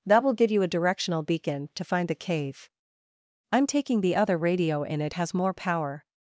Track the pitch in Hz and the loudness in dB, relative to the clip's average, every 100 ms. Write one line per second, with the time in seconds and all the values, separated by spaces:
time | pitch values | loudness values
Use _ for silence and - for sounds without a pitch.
0 | 196 220 269 233 233 208 185 175 175 190 | 6 4 6 4 4 4 2 2 0 0
1 | - 165 156 165 - 143 147 - 175 180 | -2 -2 -2 -2 -2 -6 -8 -10 -4 -2
2 | 175 160 - 165 139 - - _ _ _ | -2 -6 -4 -4 -4 -10 -20 _ _ _
3 | _ _ _ _ _ 233 277 294 269 226 | _ _ _ _ _ 0 2 0 0 0
4 | 185 175 202 170 170 180 165 147 143 151 | 2 2 2 2 0 0 0 -2 -2 -4
5 | 151 175 175 180 190 180 185 170 147 143 | -4 -4 -4 -2 -2 -2 -4 -2 -4 -8
6 | _ _ | _ _